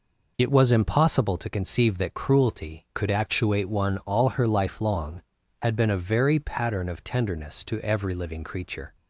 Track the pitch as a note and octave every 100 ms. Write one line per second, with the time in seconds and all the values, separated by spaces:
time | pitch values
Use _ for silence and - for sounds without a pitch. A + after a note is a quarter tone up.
0 | _ _ _ - B2 C3+ C3 A2+ G#2 -
1 | D#3+ - G2 F2 - G2+ F#2+ - A#2+ F2+
2 | F2+ - - C#3 B2+ - D#2 D#2+ _ -
3 | G2+ G2+ A2 - G#2+ G2+ F#2+ G#2 G2 G2
4 | - G#2 B2+ - A#2 G#2+ F#2+ - A2 F#2
5 | D2+ E2+ _ _ _ _ A#2+ A2 A2 G2
6 | F2+ A2+ C#3 D#3 - - A#2 G2+ F2+ F2
7 | - B2 A2 D#2+ D2+ - - A2 G#2 G#2+
8 | G2 F2+ F2 E2 D#2+ F#2 F2+ - C#2 _